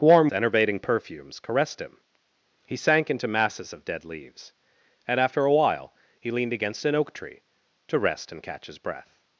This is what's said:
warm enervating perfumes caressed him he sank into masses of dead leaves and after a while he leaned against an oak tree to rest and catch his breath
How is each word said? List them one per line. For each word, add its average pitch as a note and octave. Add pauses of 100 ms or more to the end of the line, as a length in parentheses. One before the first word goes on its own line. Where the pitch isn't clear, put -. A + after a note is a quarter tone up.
warm D#3
enervating G#2
perfumes D#2
caressed C3
him C#2+ (680)
he C3
sank D#3
into C3
masses G#2+
of D#2
dead E2
leaves D#2 (540)
and B2
after C3
a C#3
while F#2+ (240)
he A#2+
leaned A#2+
against G#2
an D3
oak D3+
tree - (460)
to D#3+
rest F#2
and D#2+
catch -
his D2+
breath - (200)